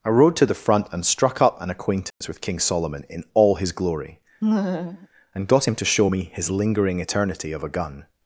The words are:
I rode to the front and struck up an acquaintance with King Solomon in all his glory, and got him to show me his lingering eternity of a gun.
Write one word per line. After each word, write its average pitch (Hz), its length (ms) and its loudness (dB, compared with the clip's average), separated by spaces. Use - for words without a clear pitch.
I 110 60 -2
rode 143 280 6
to 135 100 6
the 101 80 -2
front 104 360 2
and 85 140 -6
struck - 380 0
up - 180 2
an 87 80 -8
acquaintance - 580 -6
with - 140 -12
King 90 160 -6
Solomon 80 500 -4
in 85 160 -12
all 104 200 6
his 87 160 -4
glory, 78 480 -6
and 98 140 -6
got 135 220 4
him 110 80 -2
to - 80 -6
show 98 260 2
me 92 240 -2
his 90 180 -6
lingering 98 500 0
eternity 92 520 -4
of 76 100 -6
a 78 60 -8
gun. 73 380 -8